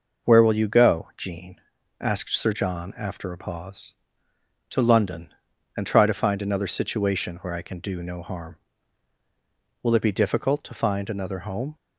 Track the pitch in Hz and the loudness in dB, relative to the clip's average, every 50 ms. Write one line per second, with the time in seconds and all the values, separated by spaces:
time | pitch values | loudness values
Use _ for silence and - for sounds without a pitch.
0 | _ _ _ _ _ - 117 113 113 113 107 107 110 107 - 120 120 110 85 82 | _ _ _ _ _ 6 8 8 8 6 4 2 0 4 6 6 6 6 6 2
1 | - - _ - - 95 85 85 90 92 90 _ _ _ _ _ _ _ _ _ | -4 -12 _ -10 -8 -8 -8 -10 -14 -16 -18 _ _ _ _ _ _ _ _ _
2 | - 117 104 - - - - - - 113 104 - 104 92 90 85 87 92 - - | -4 -4 -2 -2 -4 -6 -6 -2 -2 -2 0 0 -2 -2 -2 -6 -8 -10 -10 -8
3 | 110 98 - - - 92 90 87 - - 87 85 87 95 98 - - - _ _ | -8 -8 -8 -8 -10 -10 -10 -8 -8 -8 -8 -8 -10 -10 -10 -10 -10 -10 _ _
4 | _ _ _ _ _ _ _ _ _ _ _ _ _ _ - - 120 117 117 113 | _ _ _ _ _ _ _ _ _ _ _ _ _ _ -2 0 6 6 6 6
5 | 107 90 - 82 80 - _ _ _ _ _ _ _ _ _ - 101 - - 120 | 4 0 -6 -12 -12 -16 _ _ _ _ _ _ _ _ _ -6 -6 4 4 4
6 | 104 104 104 - - 104 101 98 101 101 101 95 101 92 - - 107 - - 110 | 6 6 2 0 0 0 0 0 -2 -2 0 0 0 -2 -2 -2 -2 -2 -2 0
7 | 101 101 98 - - 90 87 87 - 90 85 87 85 - 92 85 - 101 92 87 | 0 0 0 0 -4 -6 -8 -8 -8 -6 -6 -6 -8 -8 -10 -8 -6 -6 -4 -4
8 | 87 87 90 87 87 - 95 87 82 80 80 _ _ _ _ _ _ _ _ _ | -6 -6 -8 -8 -8 -8 -8 -8 -8 -10 -14 _ _ _ _ _ _ _ _ _
9 | _ _ _ _ _ _ _ _ _ _ _ _ _ _ _ _ - 120 113 110 | _ _ _ _ _ _ _ _ _ _ _ _ _ _ _ _ 0 2 2 4
10 | - 110 98 - 104 - - 110 - 135 143 - - - 117 - - 107 98 98 | 2 0 2 2 0 0 0 -2 0 0 -2 -2 -4 -14 -6 -2 0 0 0 0
11 | 98 95 101 101 95 92 98 92 92 104 95 101 127 151 151 _ _ _ _ | -4 -4 -4 -6 -4 -6 -6 -8 -6 -6 -6 -6 -6 -8 -10 _ _ _ _